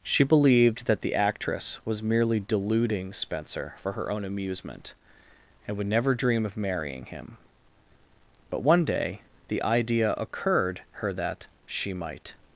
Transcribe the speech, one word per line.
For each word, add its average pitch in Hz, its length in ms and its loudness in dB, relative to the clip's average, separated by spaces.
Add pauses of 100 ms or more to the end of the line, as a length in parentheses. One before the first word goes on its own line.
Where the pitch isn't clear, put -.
She - 200 2
believed 131 640 6
that 110 140 2
the - 140 -2
actress - 720 0
was 110 180 -2
merely 113 360 2
deluding 104 720 0
Spencer 76 680 -4
for 98 120 -4
her 101 180 -4
own 104 140 -4
amusement 95 680 -6 (760)
and 104 100 -4
would 101 100 -2
never 120 280 2
dream 117 300 2
of 101 120 -6
marrying 78 480 -4
him. - 320 -12 (1120)
But - 140 -4
one 165 200 6
day 90 380 -2 (260)
the - 160 -2
idea 113 540 2
occurred 107 640 -2 (200)
her 101 120 -2
that 87 340 -6 (200)
she - 260 -6
might. 85 400 -8 (220)